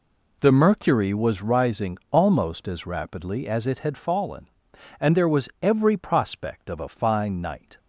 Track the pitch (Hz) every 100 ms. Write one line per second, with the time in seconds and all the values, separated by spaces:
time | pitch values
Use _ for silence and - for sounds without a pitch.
0 | _ _ _ _ 143 135 165 214 - 123
1 | 98 104 117 95 104 123 127 107 98 90
2 | _ 147 202 156 87 - - 87 92 85
3 | 80 90 92 110 143 113 117 127 151 143
4 | - 185 170 65 65 _ _ - - -
5 | 147 170 175 147 - _ 185 220 214 208
6 | - 160 - - - - - 76 71 -
7 | 117 110 104 90 85 67 _ -